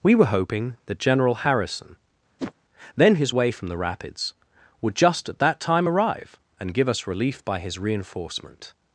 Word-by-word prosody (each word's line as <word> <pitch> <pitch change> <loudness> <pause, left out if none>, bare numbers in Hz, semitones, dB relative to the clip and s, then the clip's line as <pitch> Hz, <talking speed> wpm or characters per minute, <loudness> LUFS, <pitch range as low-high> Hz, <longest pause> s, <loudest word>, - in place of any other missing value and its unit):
We 205 +6 +8
were 215 -3 +7
hoping 110 +5 -2
that - - -7
General 130 -2 +3
Harrison, 110 - -1 1.0
then 210 -2 +8
his 140 -8 0
way 125 -1 +2
from 100 -5 -9
the 85 - -7
Rapids, 85 0 -5 0.5
would 110 -3 -2
just 175 +3 +3
at - - -11
that 160 - +3
time 170 +1 +2
arrive 195 +6 0 0.2
and 90 -2 -7
give 135 0 +2
us 115 -4 -2
relief 120 +9 -3
by 100 -3 -3
his 90 -1 -8
reinforcement. 105 -1 -7
120 Hz, 170 wpm, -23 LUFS, 100-160 Hz, 1.0 s, We